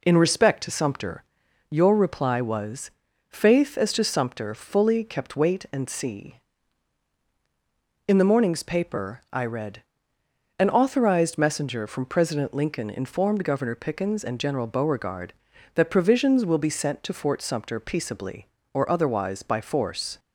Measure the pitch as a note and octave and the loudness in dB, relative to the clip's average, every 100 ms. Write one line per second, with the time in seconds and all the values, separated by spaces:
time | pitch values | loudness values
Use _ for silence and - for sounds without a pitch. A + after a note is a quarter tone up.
0 | F3 E3+ E3 - A3 - - - D3 - | 6 6 6 6 4 4 -8 -2 -2 -2
1 | G2 - _ _ _ _ _ D3+ F#3 G#3+ | -8 -10 _ _ _ _ _ 2 4 4
2 | F#3 - C3 B2 A#2+ A2 G#2 B2 - _ | 2 0 -2 0 -2 -4 -4 -10 -14 _
3 | _ _ _ - G#3 B3+ C#4+ - A3 - | _ _ _ 2 6 6 4 0 -2 0
4 | G#3 D#3+ B2 - G#2+ G#2+ - G3+ G#3+ A3+ | 0 0 -2 -4 -10 -10 -2 2 2 2
5 | A3 - - C#3 D#3+ F#3 - C3+ B2+ - | -2 -8 -6 0 0 0 -6 -6 -6 -6
6 | C3 G2 - - _ _ _ _ _ _ | -6 -8 -14 -20 _ _ _ _ _ _
7 | _ _ _ _ _ _ _ _ _ _ | _ _ _ _ _ _ _ _ _ _
8 | - G3 F#3+ A3+ G3+ E3 - F3 E3+ A2+ | 2 4 6 4 2 -2 -4 -4 -4 -6
9 | F#2+ A2+ _ B2+ A#2+ A#2 G#2+ G2+ _ _ | -8 -10 _ -6 -4 -6 -8 -12 _ _
10 | _ _ _ _ _ - G3 A#3+ C4 C#4 | _ _ _ _ _ 0 2 4 2 2
11 | A3+ F3+ E3+ - D3+ - C#3+ B2 G#2+ - | 2 4 0 2 0 0 -6 -6 -6 -6
12 | B2+ E3+ D#3+ D3+ C#3 C#3 D3+ C#3 G#2+ G#2 | -2 0 0 0 -4 -2 -4 -4 -8 -6
13 | C3 - G3 G#3 F3 C#3 B2 A#2 - D3+ | -6 -2 -2 0 -2 -2 -4 -6 -8 -4
14 | G3 G#3+ - B2 C#3+ C#3 A#2 B2 D3+ C3 | -4 -4 -6 -4 -4 -4 -4 -2 0 -2
15 | F#2+ F#2 F2+ _ _ - - - E3 G3 | -4 -8 -12 _ _ -20 -6 0 2 4
16 | F3 A#3+ C4+ C4 F#3+ D#3+ D3+ - C#3+ - | 4 4 4 2 2 0 0 -2 -4 -4
17 | - - D3 C#3 - A#2+ - A#2 - F3 | -8 -4 -2 -2 -4 -6 -6 -8 -4 -4
18 | - G2 F#2+ G#2+ - _ _ C3+ - E3+ | -4 -8 -8 -12 -20 _ _ -2 0 0
19 | D3+ G#2+ F#2+ F#2+ - A2+ - D3+ F#2+ - | 2 0 -2 -6 -4 -4 -2 -2 -2 -6
20 | - - _ | -10 -12 _